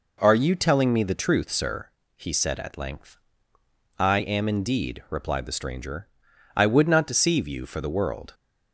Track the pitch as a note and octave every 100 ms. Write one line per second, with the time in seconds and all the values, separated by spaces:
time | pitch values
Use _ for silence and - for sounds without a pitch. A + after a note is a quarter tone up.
0 | _ _ G#2 A2+ D3 F#3 E3 C#3 C3 A#2
1 | F#2+ F2+ - C3+ - - B1+ A1 - _
2 | _ _ - - D#2 C2+ - - C#2 C#2
3 | - _ _ _ _ _ _ _ _ -
4 | F#2+ G2+ G#2 G#2 G#2+ G#2 G2+ B2+ C2 A#1+
5 | - D#2 - C#2 B1 C#2 C#2 B1+ C2+ D2+
6 | - _ _ _ _ - G#2 B2+ D#3 D#3+
7 | D3+ D#3 E3+ E3 D2 C2+ B1+ D#2 D2 F2
8 | F2 A1 - _ _ _ _